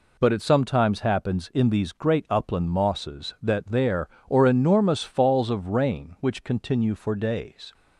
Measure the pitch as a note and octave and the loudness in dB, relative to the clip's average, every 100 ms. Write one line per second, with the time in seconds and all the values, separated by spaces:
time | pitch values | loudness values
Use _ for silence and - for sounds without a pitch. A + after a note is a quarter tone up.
0 | _ _ A#2+ A2+ - C#3+ C3 B2+ A2+ G2+ | _ _ 2 2 2 2 2 2 2 2
1 | A#2 G2 G2 F#2 F2 C3+ B2 G#2 F#2 - | 0 0 0 -4 -2 0 2 2 -2 -2
2 | D3+ D#3+ - G#2 - F#2 E2+ F2+ G2+ F#2 | 0 0 0 -4 -2 -4 -2 0 -2 -2
3 | - C#2+ D2 - A2 G#2 G2+ A#2 C3 F2+ | -10 -12 -14 -8 -4 -4 -2 -2 0 -2
4 | E2 - _ C3+ C3 B2+ C#3+ G#3 G3 D3 | -6 -14 _ 4 4 4 4 4 2 -2
5 | - - B2+ C3 A2+ A2+ F2+ A2+ C#3 D#2 | -4 0 2 2 0 -4 -2 -2 -2 -4
6 | D2+ F2 C3+ - - A#2+ - B2+ A2 G2+ | -10 -6 -6 -4 -6 -6 -2 0 0 -2
7 | - G#2 A2 A2+ - _ - _ _ | -4 -4 -4 -4 -8 _ -20 _ _